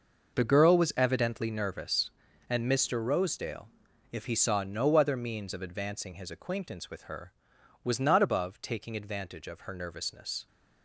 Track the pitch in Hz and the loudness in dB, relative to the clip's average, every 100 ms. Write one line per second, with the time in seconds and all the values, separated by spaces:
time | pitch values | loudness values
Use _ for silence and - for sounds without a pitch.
0 | _ _ _ - 113 139 165 175 165 - | _ _ _ -2 4 6 8 6 4 2
1 | 127 123 117 117 113 107 101 87 - - | 2 2 0 0 -4 -2 -4 -4 -4 -4
2 | - _ _ _ _ 120 120 135 - 120 | -4 _ _ _ _ -2 2 2 2 0
3 | 113 156 185 - 82 73 - _ _ _ | 0 0 0 -2 -6 -6 -12 _ _ _
4 | _ 117 - 117 - 104 98 104 139 156 | _ -8 -4 0 2 2 0 0 4 6
5 | 143 127 120 110 98 92 90 90 101 101 | 4 0 -4 -4 -6 -6 -6 -4 -6 -6
6 | 98 85 90 85 - 196 185 90 - 82 | -10 -10 -10 -10 -6 -6 -6 -10 -10 -12
7 | - 78 - _ _ _ _ _ 123 117 | -10 -10 -12 _ _ _ _ _ -2 0
8 | 139 185 185 98 90 - - 113 - 110 | 4 4 4 2 -2 -8 -6 -6 -4 -8
9 | 101 101 92 85 87 82 - 92 87 85 | -6 -8 -6 -10 -12 -12 -10 -8 -8 -8
10 | - - - - - _ _ _ | -10 -10 -10 -10 -12 _ _ _